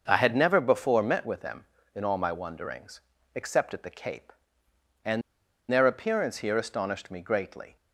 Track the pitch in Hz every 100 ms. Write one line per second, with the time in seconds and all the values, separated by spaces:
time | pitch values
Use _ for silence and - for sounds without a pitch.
0 | - 95 120 120 165 185 123 123 139 117
1 | 104 180 - 95 71 57 _ _ _ 104
2 | 101 95 90 85 87 82 87 64 110 -
3 | _ _ _ 127 - 156 - - 87 -
4 | - - - _ _ _ _ _ _ _
5 | 107 110 - _ _ _ - 127 127 -
6 | 220 220 147 - 107 110 110 107 98 98
7 | - 92 87 107 92 - - _ _